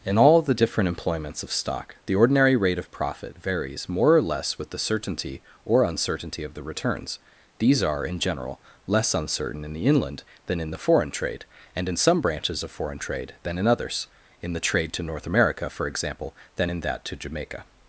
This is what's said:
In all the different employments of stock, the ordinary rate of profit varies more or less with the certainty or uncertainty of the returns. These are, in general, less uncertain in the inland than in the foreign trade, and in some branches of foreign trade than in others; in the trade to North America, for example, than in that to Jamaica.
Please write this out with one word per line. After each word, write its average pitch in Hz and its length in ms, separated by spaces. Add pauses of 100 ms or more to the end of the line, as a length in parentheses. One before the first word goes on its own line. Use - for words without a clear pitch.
In 101 140
all 151 240
the 139 140
different 110 320
employments 82 560
of - 80
stock, - 460 (100)
the 95 80
ordinary 131 400
rate 92 240
of 85 100
profit - 480
varies 78 500
more 110 280
or 156 60
less 76 360
with - 140
the - 80
certainty 92 640 (200)
or 123 200
uncertainty 85 600
of 73 120
the 76 80
returns. - 560 (400)
These 113 240
are, 73 200
in 85 140
general, 73 460 (240)
less 107 260
uncertain 73 500
in 76 100
the 80 120
inland 95 380 (240)
than 90 120
in 80 120
the 80 120
foreign 104 280
trade, 64 340 (300)
and 90 120
in 90 100
some 175 220
branches 78 440
of 80 80
foreign 73 260
trade 67 460
than 87 160
in 98 80
others; - 400 (340)
in 87 120
the 82 140
trade 80 260
to 87 100
North 78 240
America, 85 420
for - 160
example, 71 500 (200)
than 92 160
in 87 100
that 67 240
to - 140
Jamaica. - 480 (240)